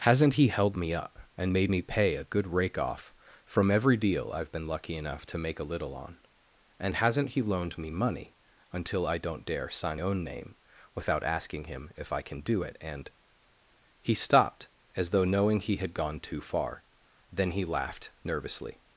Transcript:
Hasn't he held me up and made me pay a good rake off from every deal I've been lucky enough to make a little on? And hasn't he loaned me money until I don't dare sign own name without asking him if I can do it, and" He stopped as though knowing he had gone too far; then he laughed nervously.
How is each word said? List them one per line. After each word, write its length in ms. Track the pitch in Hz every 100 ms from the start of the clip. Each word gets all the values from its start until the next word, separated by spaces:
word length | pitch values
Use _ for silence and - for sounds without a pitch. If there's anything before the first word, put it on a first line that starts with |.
Hasn't 320 | 117 131 147
he 140 | 139 127
held 280 | - 101
me 200 | 98 82
up 240 | 82 - - - -
and 160 | 92
made 180 | 92 98
me 120 | 92
pay 340 | - 110 101
a 80 | 73
good 240 | 71 104 95
rake 320 | 90 90 -
off 340 | 67 - - - - -
from 240 | - - 98
every 280 | 104 131 117
deal 340 | 104 78 55
I've 180 | 80 80
been 180 | 82 78
lucky 260 | 78 -
enough 300 | 80 76 69
to 120 | - 82
make 220 | 82 80
a 60 |
little 280 | 73 82 73
on? 260 | 65 64 87 _ _ _ _ _ _
And 160 | 98
hasn't 360 | - 117 120 135
he 100 | 139
loaned 360 | 107 92 87 -
me 140 | 80
money 420 | 82 117 82 - _ _ _ _
until 380 | 90 85 98 80
I 80 | 85
don't 280 | 85 76
dare 240 | - 76 65
sign 320 | - 87 78
own 240 | 92 98
name 320 | 82 71 - - _ - - -
without 260 | - 80
asking 440 | 71 82 - 78 73
him 260 | 67 76 -
if 160 | 76
I 100 | 73
can 180 | - 73
do 240 | 71 107
it, 120 | 76 -
and" 320 | 80 71 69 _ _ _ _ _ _ _ _ _
He 140 | - 110
stopped 500 | - 139 110 - - _ _ -
as 140 | 87
though 140 | 98
knowing 360 | 92 98 104 107
he 160 | 104 92
had 180 | 92
gone 240 | 85 78 78
too 220 | - 76
far; 420 | - 85 65 60 _ _ _ _ _
then 200 | 87 92
he 120 | 90
laughed 460 | 85 76 65 - - _
nervously. 560 | 92 78 71 - 57 - _